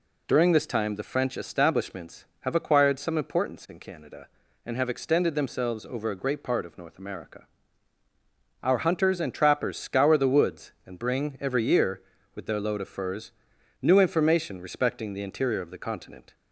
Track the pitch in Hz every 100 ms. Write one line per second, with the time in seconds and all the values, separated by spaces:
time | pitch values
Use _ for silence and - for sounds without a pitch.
0 | _ _ - 139 175 160 - 117 107 101
1 | - 131 131 117 - - 147 131 - 92
2 | 82 - _ _ 135 123 - 143 143 139
3 | - 165 143 170 202 80 - 82 - 80
4 | 76 73 69 _ _ _ - 120 123 -
5 | - 165 175 147 135 - 120 113 - 123
6 | 107 95 135 147 - 120 85 - 85 -
7 | 98 95 71 - _ _ _ _ _ _
8 | _ _ _ _ _ _ 127 123 160 170
9 | 190 185 147 - 151 147 107 85 - 131
10 | 147 151 135 139 110 80 - _ - 90
11 | 120 131 147 127 139 123 117 170 101 95
12 | _ _ _ - 95 107 104 104 95 -
13 | 92 101 - _ _ _ _ _ 143 196
14 | 190 165 151 165 - 92 90 - 123 -
15 | 110 98 98 - 131 104 85 90 113 101
16 | - 65 - _ _